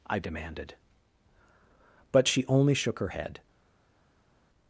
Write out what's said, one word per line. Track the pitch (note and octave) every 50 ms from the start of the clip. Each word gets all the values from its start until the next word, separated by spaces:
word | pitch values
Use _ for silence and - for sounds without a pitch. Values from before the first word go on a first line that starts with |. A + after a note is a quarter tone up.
| _ -
I | G#2+
demanded. | G2+ F2 F#2+ E2 D#2+ D#2+ E2 D#2 C#2 C2+ - - _ _ _ _ _ _ _ _ _ _ _ _ _ _ _ _ _ _ _ _ _ _ - _ _ _ _
But | - C3+ C3
she | - - C3+ B2+
only | - C3 C3+ C#3 C#3+ C#3
shook | - - A#2+ -
her | - G#2+
head. | F2+ - D#2 D#2 - - - _ _ _ _ _ _ _ _ _ _ _ _ _ _ _ _ _ _ _ _ _ _ _ _ _